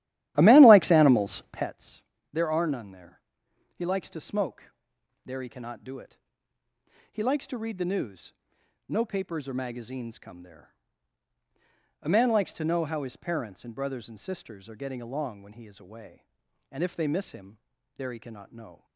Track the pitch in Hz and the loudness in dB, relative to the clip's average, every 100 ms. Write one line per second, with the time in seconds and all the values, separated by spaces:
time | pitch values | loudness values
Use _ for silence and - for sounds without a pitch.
0 | _ _ _ - 175 277 262 202 - 160 | _ _ _ 6 8 12 12 12 10 6
1 | 147 120 98 - - - 127 - - - | 8 6 2 -4 -8 -8 -8 -8 -20 -20
2 | _ _ _ 156 165 156 170 131 104 92 | _ _ _ -4 -2 0 0 -4 -8 -16
3 | 87 - _ _ _ _ _ _ 175 190 | -20 -20 _ _ _ _ _ _ -4 -4
4 | - 160 - 208 156 - - _ _ _ | -4 -12 -6 -2 -2 -6 -20 _ _ _
5 | _ _ - 131 127 123 120 113 127 131 | _ _ -10 -8 -8 -10 -12 -12 -12 -12
6 | 98 _ _ _ _ _ _ _ _ _ | -14 _ _ _ _ _ _ _ _ _
7 | _ - 226 285 - 240 226 190 180 196 | _ -4 -2 -2 -4 -8 -8 -4 -2 -2
8 | 117 95 - _ _ _ _ _ - 180 | -4 -10 -20 _ _ _ _ _ -6 -4
9 | 233 196 190 165 139 131 123 120 113 131 | -2 -4 -4 -6 -4 -6 -6 -8 -10 -8
10 | 117 - - 90 87 80 - _ _ _ | -8 -12 -16 -16 -18 -20 -20 _ _ _
11 | _ _ _ _ _ _ _ _ _ _ | _ _ _ _ _ _ _ _ _ _
12 | 147 202 247 220 185 - 160 170 147 156 | 0 2 4 2 0 -4 -2 -2 -2 -4
13 | 135 - - 165 110 95 120 113 139 131 | -6 -8 -6 -4 -6 -12 -14 -8 -6 -6
14 | 113 107 - 185 - 101 98 107 135 127 | -10 -12 -10 -10 -10 -16 -16 -12 -10 -10
15 | 117 139 139 101 101 113 107 98 92 113 | -8 -6 -6 -10 -16 -18 -18 -18 -18 -16
16 | 101 87 _ _ _ _ _ 135 175 - | -18 -20 _ _ _ _ _ -6 -6 -2
17 | 156 151 - 110 95 113 _ _ _ - | -2 -2 -6 -12 -18 -20 _ _ _ -10
18 | 131 117 117 107 101 117 104 85 _ | -10 -10 -12 -16 -16 -16 -18 -20 _